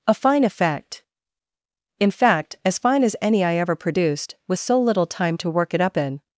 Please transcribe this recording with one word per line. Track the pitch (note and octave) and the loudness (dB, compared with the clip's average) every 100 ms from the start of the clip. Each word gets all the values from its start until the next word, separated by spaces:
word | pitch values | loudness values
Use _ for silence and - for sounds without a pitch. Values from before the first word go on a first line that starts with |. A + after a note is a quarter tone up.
| - | 0
A | |
fine | G#3+ C4 C#4+ | 2 2 2
effect. | A#3 - E3+ C#3+ _ - _ _ _ _ _ _ _ _ _ _ | 0 0 -2 -2 _ -20 _ _ _ _ _ _ _ _ _ _
In | G3+ | -2
fact, | - A#3+ E3 D#3 - | 2 2 2 -4 -4
as | F#3+ - | -4 -2
fine | B3 C#4 | 0 2
as | A#3+ - | 0 0
any | G#3 G#3+ | 0 0
I | F3 | 2
ever | E3+ F3 | 0 -2
produced, | E3 E3+ D#3+ E3 D3 - - - | -2 -2 0 -2 -2 -10 -16 -6
with | F#3 | -6
so | - B3+ | 0 0
little | A#3+ G3 E3+ | 2 0 -2
time | - F3 E3 | -2 -2 -2
to | F3 | -2
work | E3 E3+ | -2 -2
it | E3 | 0
up | F#3 - | 0 -2
in. | C#3+ C#3 _ | -4 -8 _